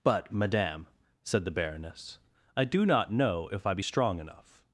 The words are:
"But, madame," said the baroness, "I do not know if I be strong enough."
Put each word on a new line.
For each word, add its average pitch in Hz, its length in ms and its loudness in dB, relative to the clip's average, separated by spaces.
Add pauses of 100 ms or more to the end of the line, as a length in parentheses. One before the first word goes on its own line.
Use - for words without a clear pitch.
"But, 110 280 2
madame," 98 560 0 (360)
said 98 220 0
the 90 60 -4
baroness, 80 680 -6 (380)
"I 131 80 2
do 185 200 2
not 131 260 2
know 104 380 0
if 101 160 -6
I 101 80 2
be 95 120 -2
strong 101 400 0
enough." - 440 -16 (120)